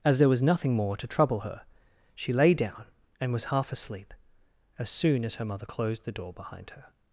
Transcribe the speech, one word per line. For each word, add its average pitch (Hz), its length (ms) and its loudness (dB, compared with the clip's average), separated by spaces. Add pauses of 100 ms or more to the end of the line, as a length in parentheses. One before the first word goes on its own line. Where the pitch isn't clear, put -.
As 139 140 4
there 139 120 8
was 127 120 4
nothing 143 320 2
more 101 240 0
to - 80 -8
trouble 123 360 0
her, - 220 -8 (520)
she - 180 -4
lay 151 220 6
down 107 320 -6 (320)
and 127 120 -2
was 120 220 -2
half 135 220 -2
asleep - 400 -6 (640)
as 120 100 -4
soon 135 360 2
as 110 100 -4
her 117 100 -6
mother 101 200 -6
closed 110 400 -4
the 107 100 -8
door 90 180 -10
behind 95 380 -16
her. - 220 -20 (200)